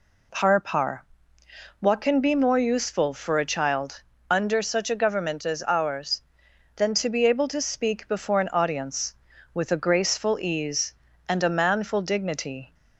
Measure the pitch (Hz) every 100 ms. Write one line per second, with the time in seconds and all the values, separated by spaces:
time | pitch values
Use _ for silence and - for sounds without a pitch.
0 | _ _ _ - 196 196 - 151 135 135
1 | _ - _ _ - - - _ 196 214
2 | 277 285 277 294 254 254 240 247 - -
3 | 147 139 - 156 147 - 147 139 139 -
4 | _ _ _ 185 208 220 208 226 214 220
5 | 220 202 170 151 165 156 - 170 156 139
6 | 143 - _ _ _ _ _ - 208 214
7 | 247 233 233 240 285 294 277 - 226 214
8 | - 202 - 196 190 175 170 147 135 -
9 | - - _ - - 175 160 165 175 175
10 | 185 - 214 214 180 160 151 147 - _
11 | _ _ - 180 175 170 175 208 214 214
12 | 185 202 185 151 147 131 131 _ _